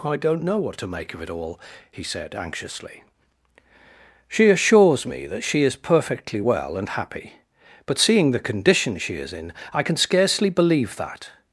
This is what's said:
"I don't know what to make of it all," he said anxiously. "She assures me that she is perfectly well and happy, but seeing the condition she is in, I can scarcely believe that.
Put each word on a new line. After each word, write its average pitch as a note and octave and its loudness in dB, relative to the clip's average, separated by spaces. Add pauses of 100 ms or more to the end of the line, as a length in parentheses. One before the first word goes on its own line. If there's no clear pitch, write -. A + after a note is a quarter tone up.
"I D3 -2
don't D#3+ 0
know F#3 0
what D3 -4
to G#2+ -8
make F2 -8
of - -12
it E2 -10
all," E2+ -8 (320)
he F#2+ -14
said E2 -8
anxiously. - -10 (1200)
"She A3 6
assures F#3 6
me C#2 -10
that G#3+ -8
she D3 0
is C3 2
perfectly - -2
well F2+ -2
and G2 -6
happy, - -8 (540)
but C3+ -2
seeing G3 4
the A#2+ -2
condition G#2+ 0
she - -8
is C#2+ -10
in, E2+ -12 (200)
I D3 -2
can D#3+ 0
scarcely F#3+ 2
believe E3+ 2
that. - -12 (220)